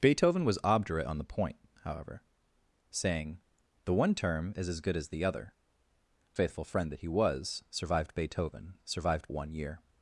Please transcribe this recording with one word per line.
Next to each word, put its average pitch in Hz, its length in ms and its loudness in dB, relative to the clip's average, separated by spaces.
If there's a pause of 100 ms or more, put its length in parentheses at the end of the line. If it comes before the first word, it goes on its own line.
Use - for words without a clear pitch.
Beethoven 170 440 6
was 107 180 4
obdurate 95 420 2
on 76 140 -4
the - 40 -4
point, - 340 -4 (260)
however, - 400 -8 (680)
saying, 80 500 -2 (460)
"the 90 80 2
one 156 220 4
term 85 420 0
is 90 100 -4
as 82 140 -4
good 87 160 0
as 76 120 -4
the 80 140 -4
other." 73 300 -2 (800)
Faithful 82 320 0
friend 85 260 -2
that 67 80 -10
he 85 80 -6
was, 82 640 0
survived 80 440 0
Beethoven 82 600 -4 (100)
survived 80 460 -2
one 73 200 -6
year. 76 320 -8 (180)